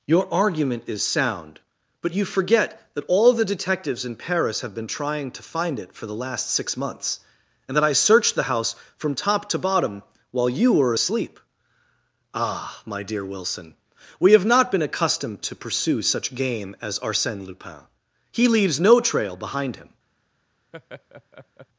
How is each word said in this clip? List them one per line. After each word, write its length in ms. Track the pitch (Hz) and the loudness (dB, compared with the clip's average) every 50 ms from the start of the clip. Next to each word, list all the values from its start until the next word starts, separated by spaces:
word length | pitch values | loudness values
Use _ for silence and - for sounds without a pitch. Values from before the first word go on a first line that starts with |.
| _ | _
"Your 260 | - 156 175 185 - 170 | 4 2 2 2 2 0
argument 500 | 175 208 208 170 156 147 135 123 113 - | 2 2 2 2 0 0 0 -2 -4 -4
is 180 | - 107 101 - | -6 -6 -4 -4
sound, 540 | - - 151 135 120 101 87 78 78 78 - _ _ _ _ _ _ _ _ | -2 0 0 0 0 -2 -4 -10 -16 -20 -20 _ _ _ _ _ _ _ _
but 120 | - - 160 | -6 -4 -2
you 120 | 196 196 | -2 -4
forget 640 | - - 196 180 156 220 226 160 - - - _ _ _ | 0 0 -2 2 4 4 4 4 0 -4 -16 _ _ _
that 100 | 147 - | -8 0
all 260 | - 180 196 226 240 247 | 2 2 6 6 6 6
the 120 | 208 220 | 4 0
detectives 600 | 175 196 - - 185 185 185 - 147 123 113 - | -2 -2 -4 -2 -2 -2 -2 -2 -6 -6 -4 -6
in 100 | 123 117 | -8 -8
Paris 460 | - - - 180 170 147 113 107 - | -8 -6 -2 0 0 0 0 -2 -4
have 120 | - 113 95 | -8 -6 -8
been 140 | 113 113 | -8 -8
trying 440 | 107 - - 147 143 151 151 143 131 | -8 -6 -6 -4 -4 -4 -4 -6 -8
to 120 | - - - | -10 -14 -18
find 360 | - - 165 175 175 143 110 | -8 -4 -4 -2 -2 -4 -6
it 140 | 92 - _ | -8 -12 _
for 140 | - 120 | -12 -10
the 80 | 104 104 | -8 -6
last 360 | 110 123 131 127 113 - - | -6 -6 -6 -6 -6 -6 -4
six 260 | - - - - - | -4 -4 -4 -4 -6
months, 420 | 123 139 127 - - - - - - _ _ _ _ _ _ _ _ _ | -6 -6 -6 -6 -8 -8 -8 -8 -8 _ _ _ _ _ _ _ _ _
and 80 | - 131 | -2 0
that 80 | 147 151 | 0 2
I 100 | 151 139 | 2 0
searched 420 | - - - 214 233 - - - | 0 4 6 6 6 6 2 -2
the 80 | 156 135 | -2 -2
house 320 | - 127 117 113 - - - - - _ | 0 -2 -2 -2 -4 -8 -10 -20 -20 _
from 180 | _ - 147 139 | _ -4 -4 -4
top 360 | - - 202 208 202 - - | -2 0 0 0 0 -2 -4
to 100 | - 151 | -4 -2
bottom 440 | 131 190 190 185 151 214 202 202 - _ _ _ _ _ | 0 0 0 0 0 0 -4 -8 -14 _ _ _ _ _
while 180 | - 127 123 123 | -2 0 0 0
you 240 | 123 151 226 254 214 | 2 2 4 4 6
were 220 | 156 135 123 | 4 4 4
asleep. 480 | 113 - - - 214 233 180 - _ - _ _ _ _ _ _ _ _ _ _ _ _ _ _ _ _ _ _ - | 2 0 0 0 0 -2 -2 -4 _ -20 _ _ _ _ _ _ _ _ _ _ _ _ _ _ _ _ _ _ -4
Ah! 480 | 113 117 110 98 85 80 - - - _ | -4 -2 -2 -4 -6 -8 -10 -14 -14 _
my 180 | 110 104 101 101 | -8 -8 -6 -6
dear 200 | 95 110 101 98 | -4 -4 -4 -4
Wilson, 520 | 95 98 95 90 - - 98 85 80 - _ _ _ _ _ - - - _ | -6 -8 -8 -8 -8 -8 -8 -10 -16 -18 _ _ _ _ _ -20 -20 -4 _
we 140 | 165 196 208 | 8 8 8
have 100 | 202 180 | 8 8
not 260 | 220 240 262 247 247 | 6 4 4 4 2
been 120 | 208 180 | 2 0
accustomed 600 | 156 143 - - 170 156 - - 143 120 104 - - | 0 -2 0 0 0 0 0 -2 -4 -6 -6 -8 -10
to 120 | - 95 | -10 -10
pursue 460 | - - 120 - - - 165 147 113 | -8 -8 -6 -4 -2 0 0 0 2
such 340 | 98 - - 117 - - 131 | 0 0 -2 -2 -4 -6 -4
game 400 | 123 131 131 123 110 101 95 101 _ | -4 -2 -2 -2 -4 -6 -8 -10 _
as 180 | - 107 98 - | -8 -6 -6 -4
Arsène 460 | - 117 104 - - 127 107 101 98 | -4 -2 -2 -2 -2 -2 -4 -6 -8
Lupin. 400 | 95 90 _ - 95 80 73 - _ _ _ _ _ _ _ _ _ | -10 -12 _ -14 -16 -16 -16 -20 _ _ _ _ _ _ _ _ _
He 180 | - - 240 240 | 0 2 4 4
leaves 320 | 226 220 202 180 143 139 | 6 4 4 2 2 4
no 180 | 175 202 240 247 | 6 8 8 8
trail 380 | - - - 135 110 95 92 | 6 2 0 0 -2 -2 -6
behind 400 | 92 101 98 - 139 139 131 107 | -8 -8 -6 -4 -4 -4 -4 -8
him." 160 | - - - _ _ _ _ _ _ _ _ _ _ _ _ _ _ _ _ - 156 _ _ - 139 _ _ - - _ _ _ - 135 _ _ - 135 _ _ | -10 -16 -20 _ _ _ _ _ _ _ _ _ _ _ _ _ _ _ _ -20 -20 _ _ -20 -20 _ _ -20 -20 _ _ _ -20 -20 _ _ -20 -20 _ _